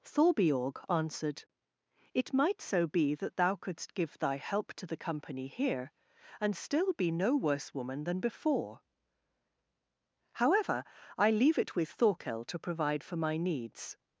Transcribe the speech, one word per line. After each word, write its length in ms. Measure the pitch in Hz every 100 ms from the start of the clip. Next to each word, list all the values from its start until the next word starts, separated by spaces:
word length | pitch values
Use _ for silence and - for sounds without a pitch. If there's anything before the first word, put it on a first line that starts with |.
Thorbiorg 800 | - - 339 311 170 131 131 - -
answered: 560 | 170 160 - 151 147 - _ _ _ _ _ _
"It 200 | - -
might 260 | 262 311 415
so 280 | - 185 165
be 260 | 175 147
that 220 | 147 196 -
thou 180 | 180
couldst 380 | 196 - 165 -
give 240 | - 165 -
thy 200 | 143 139
help 360 | - 202 -
to 140 | - 170
the 100 | 160
company 500 | - 151 - 131 131
here, 440 | - 277 131 127 _ _ _ - -
and 160 | 208
still 380 | 196 - 294 392
be 180 | - 175
no 240 | 165 196
worse 380 | 285 165 143 -
woman 320 | 143 127 135
than 140 | 151 180
before; 640 | 226 - 311 247 104 113 _ _ _ _ _ _ _ _ _ _ _ _ _ _ _
however 500 | - 247 403 - 127 - - - -
I 100 | 214
leave 300 | 214 269 311
it 160 | -
with 140 | 190 160
Thorkel 540 | - 113 - - 113
to 120 | 117 170
provide 460 | - 165 147 147
for 120 | -
my 220 | 165 156 160
needs." 580 | 180 143 117 - - - _ _